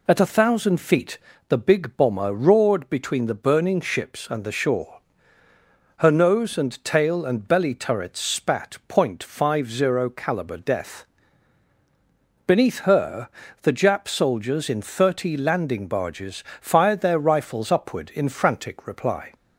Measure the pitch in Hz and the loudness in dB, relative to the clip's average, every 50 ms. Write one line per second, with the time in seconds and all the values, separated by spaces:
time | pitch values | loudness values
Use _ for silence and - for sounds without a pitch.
0 | _ - 175 - 190 - - - 220 233 240 220 - 208 180 156 - - 180 135 | _ 2 4 4 2 2 4 2 2 4 2 0 2 0 0 0 2 2 2 2
1 | - - - - _ - - _ _ _ 143 120 - - 196 202 165 117 _ - | 2 -6 -16 -18 _ -20 -20 _ _ _ -2 0 4 4 4 4 2 -10 _ 2
2 | 143 120 101 95 98 101 101 104 123 165 208 220 214 208 202 180 147 _ 160 131 | 2 2 2 0 -2 -4 -2 2 4 6 6 6 6 4 2 0 -2 _ -6 -6
3 | - - 147 131 120 113 110 104 - 135 143 160 170 185 190 175 - - - 131 | -4 -4 -2 -2 -2 -2 -4 -2 2 2 2 2 2 0 -2 -2 -2 -2 -4 -4
4 | 107 - - - - - 123 110 98 110 - - - 156 123 90 80 - - - | -4 -6 -12 -16 -10 -8 -8 -6 -6 -8 -6 -2 -2 0 -2 -2 -4 -10 -16 -20
5 | _ _ _ _ _ _ _ _ _ _ _ _ _ _ _ _ _ _ _ - | _ _ _ _ _ _ _ _ _ _ _ _ _ _ _ _ _ _ _ 2
6 | - 160 151 160 175 180 202 226 233 208 - 170 143 127 - - _ - - 156 | 4 4 4 6 4 4 2 0 -2 -4 -4 -4 -4 -4 -6 -8 _ -2 0 0
7 | 151 160 170 175 156 127 123 110 101 - 165 185 180 147 123 _ - - 120 101 | 2 2 -2 -4 -4 -4 -6 -6 0 0 0 0 0 -2 -4 _ -4 -4 -4 -4
8 | 87 90 _ - - - - - _ - 143 110 - _ - - _ _ - 202 | -4 -8 _ -8 -6 -6 -6 -4 _ -2 -2 -2 -4 _ -18 -20 _ _ 2 2
9 | 175 - - - - - - - 147 147 151 151 135 117 113 123 143 131 123 127 | 2 2 -2 -10 -16 -18 -4 -2 0 0 2 0 -2 -4 -2 -2 0 0 2 0
10 | 127 123 123 - - - 123 101 85 85 90 85 - - 131 87 - - - - | -2 -4 -6 -6 -6 -4 -4 -4 -6 -10 -12 -8 -2 -2 -2 -2 -4 -12 -16 -20
11 | - _ _ _ _ _ _ _ _ _ _ _ _ _ _ _ _ _ _ _ | -20 _ _ _ _ _ _ _ _ _ _ _ _ _ _ _ _ _ _ _
12 | _ _ _ _ _ _ _ _ _ - 180 208 262 240 - - - 190 196 160 | _ _ _ _ _ _ _ _ _ 2 4 4 4 2 0 0 2 4 4 4
13 | 87 73 - 107 123 - _ - - - - _ - 156 135 - 185 196 196 202 | 2 -2 -8 -12 -14 -14 _ -20 -20 -20 -20 _ 0 0 2 4 2 2 2 2
14 | _ - - - 175 135 123 110 101 120 139 156 151 - 120 107 101 - - - | _ -8 -2 0 0 0 0 -2 -4 -4 -4 -4 -2 -4 -4 -4 -6 -10 0 2
15 | 185 190 180 - - 175 156 139 135 156 170 180 165 139 123 101 98 95 113 98 | 2 2 2 -2 -6 -4 -4 -2 0 0 0 0 0 -2 -4 -4 -4 -4 -4 -2
16 | 90 87 80 - 98 98 92 - - - - - - - - 165 175 208 214 185 | -2 -4 -6 -10 -12 -12 -12 -14 -16 -18 -20 -16 -4 2 4 4 4 4 2 0
17 | - 180 170 160 147 160 156 151 - - - 113 110 - 180 160 - - - 90 | 0 0 0 2 2 2 2 0 -2 -4 -6 -6 -2 0 0 -2 -2 -6 -10 -10
18 | 76 - - 151 143 139 - - - 165 117 - - 104 92 - _ - 101 - | -10 -8 -6 -4 -4 -4 -2 2 2 2 2 0 -8 -14 -14 -12 _ -14 -12 -4
19 | - 127 98 71 - - - _ _ _ _ | -2 -2 -2 -2 -10 -16 -20 _ _ _ _